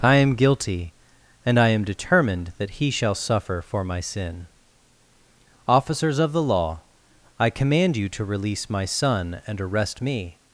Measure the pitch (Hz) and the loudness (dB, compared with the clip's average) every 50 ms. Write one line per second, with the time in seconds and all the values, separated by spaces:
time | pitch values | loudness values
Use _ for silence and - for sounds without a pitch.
0 | 117 123 139 139 139 139 131 113 131 139 139 - - - 95 87 85 82 _ _ | 6 6 6 6 6 4 4 4 4 4 4 2 -2 -6 -4 -6 -6 -10 _ _
1 | _ _ _ _ _ _ _ _ _ 123 120 120 117 117 110 107 101 95 95 - | _ _ _ _ _ _ _ _ _ 2 4 6 6 6 4 2 0 -2 -4 -8
2 | - - 180 185 147 107 92 90 87 85 - - 104 101 - - 147 143 - - | 0 2 4 4 4 2 -2 -4 -6 -10 -6 -8 -8 -8 -4 -4 -2 -2 -2 0
3 | 123 107 98 - - - 117 101 - - 92 87 - - - 104 95 92 90 87 | 0 0 -2 -2 0 0 0 0 0 -2 -6 -6 -6 -4 -4 -4 -4 -2 -4 -6
4 | 90 - - 107 92 85 82 87 87 - _ _ _ _ _ _ _ _ _ _ | -6 -6 -8 -6 -8 -8 -8 -10 -14 -18 _ _ _ _ _ _ _ _ _ _
5 | _ _ _ _ _ _ _ _ _ _ _ _ _ - 120 135 - - 156 - | _ _ _ _ _ _ _ _ _ _ _ _ _ 2 4 4 4 0 -4 -2
6 | 165 160 143 139 160 151 151 170 156 135 104 90 85 78 82 82 _ _ _ _ | -2 -2 0 0 0 0 0 -2 0 2 0 0 0 -2 -6 -10 _ _ _ _
7 | _ _ _ _ _ _ _ - 113 117 - - 139 139 147 165 185 185 151 113 | _ _ _ _ _ _ _ 0 0 0 0 0 0 2 2 2 2 2 0 -2
8 | 101 98 - - 107 98 104 101 98 107 101 - - - 104 98 95 95 - - | -4 -4 -4 -6 -6 -4 -4 -4 -2 -4 -4 -6 -6 -6 -4 -4 -4 -4 -4 -2
9 | 147 139 120 98 87 85 87 - - - 107 98 98 92 98 107 104 - - - | 0 0 0 0 -2 -6 -8 -10 -10 -10 -8 -6 -6 -2 -2 -2 -2 -2 -4 -6
10 | 123 135 139 113 90 85 - _ _ _ | -6 -4 -4 -4 -6 -10 -14 _ _ _